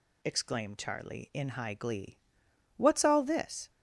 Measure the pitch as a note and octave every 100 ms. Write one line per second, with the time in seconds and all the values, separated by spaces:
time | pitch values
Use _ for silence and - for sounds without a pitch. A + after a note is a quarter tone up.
0 | _ _ D3 - - B2 G#2 G2+ - -
1 | - - - - C#3 B2+ A2+ G#2 A#2+ G#2
2 | - - _ _ _ _ _ - B3+ D4+
3 | D4+ D4 C4 D#4+ - - - _